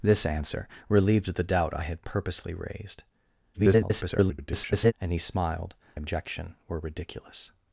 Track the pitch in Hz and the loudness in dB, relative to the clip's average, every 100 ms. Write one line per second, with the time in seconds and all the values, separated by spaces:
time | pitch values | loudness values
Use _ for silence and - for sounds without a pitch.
0 | 104 104 82 76 76 - - - - 104 | 4 4 2 -2 -4 -6 -10 -18 2 4
1 | 95 107 98 - 87 92 82 - 78 82 | 6 4 2 -4 0 0 0 -4 -6 -8
2 | - 101 92 90 - 85 85 - 98 - | -6 -6 -4 -6 -6 -8 -10 -10 -12 -14
3 | _ _ _ _ _ - 101 110 104 - | _ _ _ _ _ 2 6 6 4 0
4 | 87 - 95 - 71 - - 101 113 - | 0 2 2 0 -4 -4 0 4 2 2
5 | 87 85 - - 85 82 85 - _ - | -4 -2 0 0 -2 -4 -8 -14 _ -12
6 | 76 80 - - 85 - _ 85 80 78 | -6 -6 -6 -10 -12 -16 _ -8 -6 -10
7 | 85 - - - - _ _ | -12 -14 -14 -12 -12 _ _